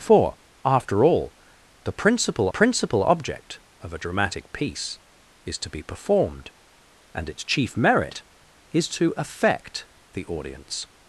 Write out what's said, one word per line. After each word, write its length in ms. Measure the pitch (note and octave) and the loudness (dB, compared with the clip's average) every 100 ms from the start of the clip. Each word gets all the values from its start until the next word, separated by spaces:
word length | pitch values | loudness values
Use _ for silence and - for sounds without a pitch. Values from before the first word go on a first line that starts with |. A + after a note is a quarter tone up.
For, 340 | - G#3 E2+ - _ _ | 8 6 6 -2 _ _
after 400 | C3+ C3 - G2+ | 2 2 2 4
all, 260 | C#3+ C3 B1+ - - _ _ _ | 4 4 0 -10 -20 _ _ _
the 80 | - | -10
principal 580 | - G3+ A#3+ - - F#2 | 0 2 2 -2 0 0
principal 560 | - A#3+ A#3+ - G#2+ | 4 2 4 0 2
object 560 | F#2+ F3 C3+ D2 - - _ _ | 2 2 -2 -10 -14 -20 _ _
of 100 | F#2+ | -12
a 60 | E2 | -8
dramatic 540 | F2 F#2+ G2 - - | -4 0 -2 -4 -12
piece 480 | - C#3+ D2+ - - _ _ _ _ | -6 -6 -6 -10 -12 _ _ _ _
is 140 | - - | -10 -8
to 120 | - | -8
be 120 | D#2 | -10
performed, 720 | - - - G3+ G2+ C#2 - _ _ _ _ _ _ | -10 -10 0 2 2 -4 -16 _ _ _ _ _ _
and 160 | - D#2 | -8 -8
its 140 | - | -10
chief 340 | - - A2+ - | -4 -2 0 2
merit 460 | D3+ B3 D2 - - _ - _ _ | 2 2 -2 -10 -18 _ -20 _ _
is 180 | D#3+ - | -2 -2
to 220 | - E3 - | -2 -2 -2
affect 720 | - - A3 - - - - _ _ | -8 0 0 0 -6 -14 -16 _ _
the 120 | - - | -12 -6
audience. 600 | D#2+ C2+ C#2 C#2 - - _ | -6 -8 -12 -12 -12 -12 _